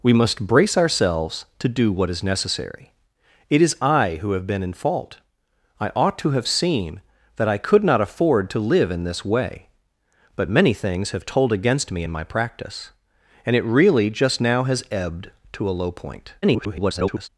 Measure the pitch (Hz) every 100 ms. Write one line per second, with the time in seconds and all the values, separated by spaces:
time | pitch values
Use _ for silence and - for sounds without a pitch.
0 | 123 117 117 - 98 120 202 190 170 -
1 | 95 82 80 - - _ 127 123 113 92
2 | 90 85 98 95 - - 50 - - _
3 | _ _ _ _ _ 147 165 - 135 151
4 | 101 82 101 95 92 101 92 87 147 160
5 | - - _ _ _ _ _ _ 107 -
6 | 170 202 160 131 117 - 175 143 85 -
7 | _ _ _ - 107 104 - 208 202 120
8 | 101 - 165 117 95 117 107 175 98 87
9 | 87 87 98 113 107 - _ _ _ _
10 | _ _ _ - 87 117 185 104 101 90
11 | 101 95 - 135 131 104 117 139 - 90
12 | 82 80 78 113 117 - - - - _
13 | _ _ _ _ - 120 107 120 202 135
14 | 104 110 135 - 120 123 127 127 - 104
15 | 90 85 - _ - - 101 90 90 -
16 | - - - - 208 120 104 85 95 90
17 | 95 104 -